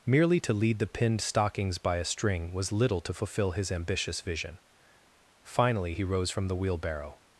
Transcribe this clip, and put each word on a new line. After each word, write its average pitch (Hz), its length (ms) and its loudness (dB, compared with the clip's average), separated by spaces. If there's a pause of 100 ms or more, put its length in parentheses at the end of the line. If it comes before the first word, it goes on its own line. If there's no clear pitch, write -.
Merely 165 360 4
to - 120 0
lead 107 260 2
the 107 80 0
pinned 113 340 0
stockings 101 560 0
by 90 200 0
a 87 80 -2
string 87 480 -2
was 92 180 -4
little 104 300 2
to - 120 -6
fulfill 98 380 -2
his 92 200 -4
ambitious 87 500 -4
vision. 87 360 -6 (840)
Finally, 107 500 2
he 90 140 -2
rose 92 260 0
from 98 200 -2
the 92 80 -2
wheelbarrow. 82 640 -4 (200)